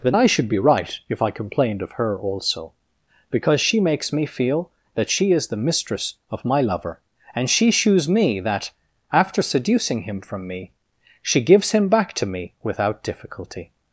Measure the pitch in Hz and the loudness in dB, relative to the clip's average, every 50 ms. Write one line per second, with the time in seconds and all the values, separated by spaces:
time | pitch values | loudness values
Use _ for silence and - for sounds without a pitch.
0 | - 127 143 214 254 226 - - 123 107 107 95 104 147 139 98 87 - - - | 0 2 2 4 4 4 4 2 0 0 0 2 4 4 4 4 0 -6 -12 -16
1 | _ _ 113 - 117 107 - - 107 101 - - 135 113 104 95 98 - - - | _ _ -2 -2 -2 -2 -2 -6 -10 -4 0 0 0 0 0 -6 -8 -8 -4 -4
2 | 117 110 101 92 104 98 98 95 - - - - 80 - _ _ _ _ _ _ | -2 -2 -2 -4 -4 -4 -4 -4 -4 -6 -6 -6 -8 -14 _ _ _ _ _ _
3 | _ _ _ _ _ _ - 117 - - 151 143 - - - 220 190 165 156 - | _ _ _ _ _ _ -2 0 2 2 2 2 2 0 2 2 2 2 0 0
4 | - - - 151 151 143 - - 127 123 139 160 175 _ _ _ _ _ _ 113 | -2 -4 -2 -2 -4 -4 -2 -2 0 0 0 0 -4 _ _ _ _ _ _ -4
5 | 107 - - - 190 202 180 156 - - 113 104 117 160 165 - - - 110 95 | -2 -2 0 0 2 2 2 2 0 -2 -4 -2 -2 0 -2 -2 -4 -4 -6 -6
6 | - - - _ _ _ 110 107 - 123 131 147 135 107 90 87 - 87 80 _ | -6 -8 -10 _ _ _ -12 -6 -2 0 0 2 2 0 -2 -4 -4 -8 -10 _
7 | _ _ _ _ _ - - 123 127 - - - 220 233 214 - - 214 196 180 | _ _ _ _ _ -8 -4 -4 -2 0 0 2 2 2 2 2 2 2 2 2
8 | 147 156 185 226 214 139 104 95 90 107 101 - - - _ _ _ _ _ _ | 2 2 2 2 2 2 0 0 -2 -2 -2 -2 -4 -10 _ _ _ _ _ _
9 | _ _ - 160 185 185 - - - - - 135 123 - 240 240 - - 143 123 | _ _ 2 2 2 2 0 -2 -2 0 0 0 2 2 0 0 0 -2 -4 -4
10 | - 110 101 95 - - 104 98 92 90 92 92 92 - _ _ _ _ _ _ | -4 -6 -8 -8 -8 -8 -10 -8 -8 -8 -8 -8 -10 -14 _ _ _ _ _ _
11 | _ _ _ _ _ - - 143 117 151 180 208 - - - 214 202 190 214 220 | _ _ _ _ _ 0 0 0 6 6 6 6 6 2 2 2 2 4 2 2
12 | 202 - - - - 98 92 90 87 - _ _ - 110 98 - 101 104 107 - | 0 -2 -4 -4 -4 -4 -4 -6 -8 -10 _ _ -6 -6 -2 0 0 0 0 -2
13 | - 113 - - - - - - 95 - - 92 80 _ _ _ _ _ | -6 -8 -8 -8 -14 -16 -14 -14 -14 -12 -12 -12 -12 _ _ _ _ _